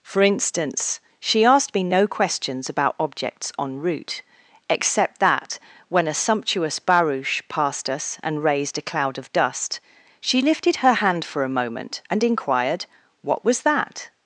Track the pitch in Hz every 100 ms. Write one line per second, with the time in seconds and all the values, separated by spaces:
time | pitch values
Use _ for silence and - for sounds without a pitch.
0 | - 196 196 202 - - 151 - - -
1 | _ _ - 220 226 277 - 196 185 180
2 | 208 - - - - 131 131 139 143 -
3 | 156 - 127 _ - - 139 135 170 143
4 | - - _ _ _ _ - - - -
5 | 185 _ 185 135 - - - - _ 180
6 | 165 147 - 214 - 196 160 - - 175
7 | 165 135 135 - - - 143 - - 139
8 | - - 160 151 151 143 143 151 - 160
9 | 139 131 127 180 131 - - - _ _
10 | _ _ - 254 269 311 349 - 262 226
11 | 202 175 151 147 131 131 123 117 110 -
12 | _ 208 233 226 - 127 127 180 - _
13 | _ _ 139 - 208 247 302 294 - -
14 | - _